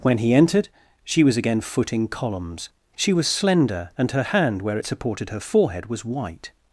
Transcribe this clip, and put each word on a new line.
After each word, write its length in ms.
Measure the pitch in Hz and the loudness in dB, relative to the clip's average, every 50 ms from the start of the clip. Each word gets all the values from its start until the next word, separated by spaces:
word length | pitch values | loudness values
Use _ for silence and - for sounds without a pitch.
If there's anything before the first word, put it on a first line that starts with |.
When 160 | - 131 123 | 2 2 2
he 160 | 110 110 117 120 | 2 4 4 6
entered, 360 | 135 165 165 - 202 208 - _ _ _ _ _ _ _ | 6 6 6 4 0 -2 -2 _ _ _ _ _ _ _
she 200 | - - 165 151 | -2 2 4 4
was 140 | 139 113 | 6 4
again 240 | 120 101 113 113 110 | 2 0 0 0 0
footing 460 | - - - 139 113 - 123 113 110 | -4 -2 -2 -2 -2 0 0 -2 -2
columns. 640 | 107 - - 135 117 98 90 90 85 85 82 - - _ _ _ _ _ | -2 -4 -6 -4 -4 -4 -6 -8 -8 -10 -12 -14 -16 _ _ _ _ _
She 180 | - - 202 190 | -4 0 0 2
was 140 | 170 156 | 2 0
slender, 640 | - - - - 196 185 180 143 110 101 87 87 - _ | 0 -2 0 2 2 4 4 4 2 0 -4 -8 -8 _
and 140 | - 127 120 | -2 -2 0
her 120 | - 135 127 | 0 -2 -2
hand, 380 | - - 208 170 123 104 92 | 0 0 2 2 2 0 -2
where 180 | 95 107 104 | -4 -4 -4
it 100 | 107 - | -4 -4
supported 440 | - 120 - - 123 104 - 110 - | -6 -8 -4 -4 -6 -4 -4 -8 -8
her 100 | 107 104 | -8 -12
forehead 460 | - - - 220 196 131 87 90 85 | -8 0 2 2 2 2 -2 -8 -8
was 180 | 101 117 107 - | -8 -8 -8 -6
white. 480 | 113 123 143 120 87 80 - - - _ _ _ _ | -8 -6 -6 -6 -8 -10 -14 -18 -20 _ _ _ _